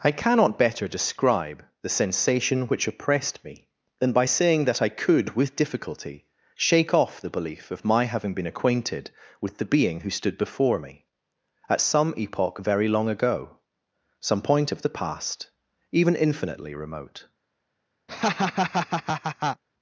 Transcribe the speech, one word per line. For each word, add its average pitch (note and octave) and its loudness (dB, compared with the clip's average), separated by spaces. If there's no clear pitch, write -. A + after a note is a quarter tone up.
I D3 6
cannot G#3+ 2
better - 2
describe F2+ -2
the - -2
sensation B2+ 0
which A#2+ -2
oppressed - -4
me D2 -16
than B2+ 2
by B2 4
saying D#3+ 2
that B2 0
I A2 2
could A2 2
with C3+ 0
difficulty D#2 -6
shake E3 2
off D3+ 2
the F2+ -8
belief E2 -6
of F#2 -8
my A2+ 4
having G#2+ -4
been F2 -4
acquainted A#2+ -2
with G2 -4
the G#2+ -4
being F#2+ 2
who G2+ -4
stood F#2 -4
before A2 0
me, C2+ -14
at - 2
some D#3 0
epoch G2 -2
very G#2 2
long G#2+ 2
ago G#2 -2
some G3+ 0
point D3 2
of - -6
the - 0
past - -8
even E3+ 4
infinitely F2+ -2
remote. D2+ -12